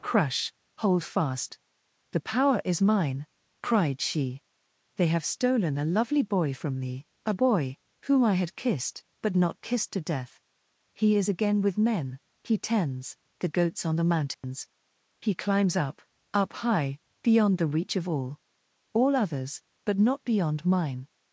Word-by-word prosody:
"Crush, 160 - +1 0.2
hold 185 -5 +2
fast! 140 -10 -2 0.5
the - - 0
power 265 +3 +2
is 180 -2 0
mine!" 160 -9 +2 0.3
cried 165 - +1
she. 135 -3 -1 0.5
"They 180 - +3
have 165 0 +1
stolen 220 - +1
a 145 - -1
lovely 230 - +2
boy 180 -10 0
from 135 -1 -4
me, 130 +2 -6 0.2
a 210 - +1
boy, 185 - +2 0.2
whom 275 -2 +4
I 220 -4 +4
had 180 0 -1
kissed, 215 - -2 0.2
but 215 -3 0
not 175 -2 +2
kissed 240 -2 -2
to 195 - -2
death. 135 -6 -5 0.5
He 210 0 +3
is 200 -1 +2
again 205 +1 +2
with 200 -1 0
men, 185 - +1 0.2
he 225 -3 +1
tends 145 - -2 0.2
the 180 - -1
goats 170 +1 0
on 160 - +1
the 165 +1 +1
mountains; 140 -6 -2 0.5
he 210 - +1
climbs 195 0 +1
up, 145 +1 -2 0.3
up 200 -1 +2
high, 165 -13 0 0.2
beyond 215 -5 +5
the 165 -3 +1
reach 160 +5 -1
of 185 -2 -2
all 145 -3 -3 0.5
all 260 +5 +4
others, 150 - -2 0.2
but 205 -2 0
not 260 +6 +3
beyond 175 -9 0
mine! 155 -9 +1
180 Hz, 160 wpm, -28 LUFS, 145-215 Hz, 0.5 s, beyond